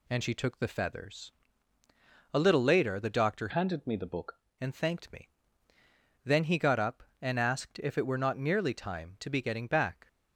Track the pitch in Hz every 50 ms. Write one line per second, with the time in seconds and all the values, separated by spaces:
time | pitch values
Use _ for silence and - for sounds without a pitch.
0 | _ _ 127 123 - - 117 - - 123 - _ 123 113 - - 95 85 - 95
1 | 92 101 - - - - _ _ _ _ _ _ _ _ _ _ _ _ _ _
2 | _ _ - - _ _ - 143 160 196 180 135 120 131 165 190 147 110 95 101
3 | 110 110 104 123 110 107 - - 113 104 - 165 185 190 185 143 _ 127 113 98
4 | 92 87 - 85 - - - _ _ _ _ _ 131 135 131 - - 160 170 170
5 | - - - - - _ _ _ _ _ _ _ _ _ _ _ _ _ _ _
6 | _ _ _ _ _ 123 143 156 165 151 175 151 - 147 127 113 107 113 - _
7 | - _ _ _ - 131 127 123 120 120 131 - - _ _ - - 143 - -
8 | 113 131 131 127 131 135 127 135 135 147 180 214 190 139 113 - - 107 90 80
9 | 82 87 95 _ - 147 139 135 123 120 113 113 120 117 156 156 135 92 - _
10 | - _ _ _ _ _ _